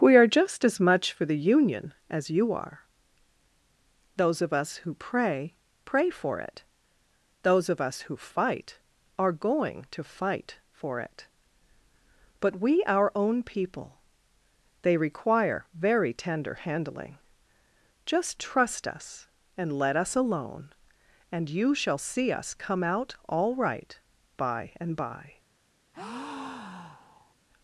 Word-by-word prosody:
We 260 - +11
are 240 -1 +13
just 305 - +3
as 220 -3 +3
much 180 0 +5
for 170 - -2
the 155 -1 0
Union 195 - +4 0.2
as 155 -1 -4
you 210 +7 +3
are. - - -7 1.4
Those 170 -3 +2
of 175 - 0
us 145 +2 -1
who 165 -3 -8
pray, 195 - -1 0.3
pray 285 +6 +3
for - - -4
it; - - -11 0.8
those 185 -1 +5
of 175 - 0
us 130 -1 -3
who - - -9
fight, - - -3 0.4
are 190 0 +4
going 215 - -1
to - - -8
fight - - -5
for - - -6
it. - - -12 1.1
But 195 -2 0
we 295 - +4
our 200 +1 +4
own 220 +4 +2
people. 190 -5 -7 0.8
They 175 -1 +4
require 200 +7 +1
very 200 - +2
tender 160 +1 -5
handling. 155 -3 -6 0.9
Just 340 +2 0
trust 250 -2 +1
us - - -10 0.3
and 180 -4 -4
let 140 0 +1
us 175 +8 0
alone, 175 - -2 0.6
and 170 -2 -3
you 215 - +2
shall 140 - 0
see 250 - -1
us - - -5
come 190 -3 -2
out 190 +10 -1 0.2
all 185 +9 +1
right 260 - -3 0.4
by - - -3
and 170 -1 -5
by." 155 -1 -8
185 Hz, 130 wpm, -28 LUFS, 160-230 Hz, 1.4 s, are